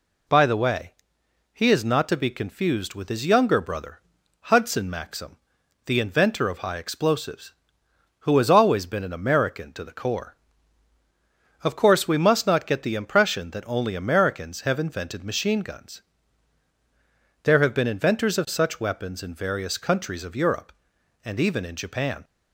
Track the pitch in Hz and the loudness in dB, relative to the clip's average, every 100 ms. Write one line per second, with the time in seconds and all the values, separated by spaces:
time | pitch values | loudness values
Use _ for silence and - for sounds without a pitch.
0 | _ _ _ 147 143 110 123 92 - _ | _ _ _ 4 4 2 0 -2 -8 _
1 | _ _ _ _ _ - 233 175 113 127 | _ _ _ _ _ -2 2 2 4 0
2 | - 156 127 - 101 - 185 113 92 98 | 2 -2 -2 -4 -8 -2 -2 -2 -4 -10
3 | 95 113 143 226 247 120 85 80 76 - | -8 -6 2 4 4 2 0 -8 -8 -18
4 | _ _ _ _ - 240 226 - 95 85 | _ _ _ _ 4 4 4 -4 -4 -8
5 | 78 - - - _ _ _ _ - 120 | -10 -12 -14 -18 _ _ _ _ -2 0
6 | 107 151 202 214 110 87 95 87 - - | 2 2 2 2 -4 -2 -8 -8 -10 -2
7 | 156 143 - - - _ _ _ _ _ | -2 -2 -6 -12 -18 _ _ _ _ _
8 | _ _ - 143 120 190 220 110 87 107 | _ _ 2 4 8 6 6 2 -2 -8
9 | 95 85 104 151 101 - 73 - 80 - | -8 -6 0 0 0 -6 -14 -14 -14 -8
10 | 127 113 - _ _ _ _ _ _ _ | -6 -6 -8 _ _ _ _ _ _ _
11 | _ _ _ _ _ _ 160 - 214 185 | _ _ _ _ _ _ -6 4 6 6
12 | - 151 180 226 - 165 - 135 120 110 | 2 2 4 4 2 0 0 -2 -2 -6
13 | 104 202 208 - 85 104 113 120 117 90 | 0 2 2 -2 -8 -10 -4 -2 -2 -4
14 | 98 175 180 - 82 87 139 131 160 101 | 0 2 2 -2 -12 -6 -4 -2 -4 -6
15 | 87 98 98 - 202 214 180 69 - - | -8 -8 -8 -4 -2 -2 -4 -14 -18 -20
16 | _ _ _ _ _ _ _ _ _ _ | _ _ _ _ _ _ _ _ _ _
17 | _ _ _ _ - 151 143 117 120 101 | _ _ _ _ 2 4 4 2 -2 2
18 | 165 220 220 180 160 - - - 107 95 | 0 2 0 -2 -4 0 -2 0 -4 -4
19 | 95 92 92 85 95 98 92 - - 185 | -8 -8 -12 -6 -4 -4 -4 -6 -2 -2
20 | - 87 87 104 165 - - _ _ _ | -2 -10 -10 -2 -2 -2 -10 _ _ _
21 | _ _ 117 101 190 139 87 82 95 - | _ _ -8 -2 -2 -2 -8 -10 -8 -4
22 | 139 92 - _ _ | -4 -6 -14 _ _